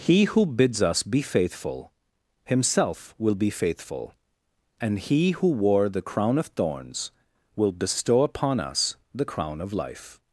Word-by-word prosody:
He 180 +5 +6
who 215 +1 +4
bids 125 -5 +2
us 85 - +3
be 130 +7 0
faithful, 90 - -3 0.5
Himself 125 -1 +1
will 110 -1 +1
be 105 +1 0
faithful; 85 -5 -5 0.7
and 105 -3 -1
He 145 - +2
who 185 +1 +2
wore 100 -5 +3
the 95 -1 -4
crown 110 - 0
of 160 - -3
thorns 65 -4 -4 0.4
will 105 -1 +2
bestow 100 +7 +2
upon 140 -3 0
us - - 0 0.2
the - - -2
crown 75 +1 -6
of 95 +3 -8
life." 95 - -8
110 Hz, 150 wpm, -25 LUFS, 95-140 Hz, 0.7 s, He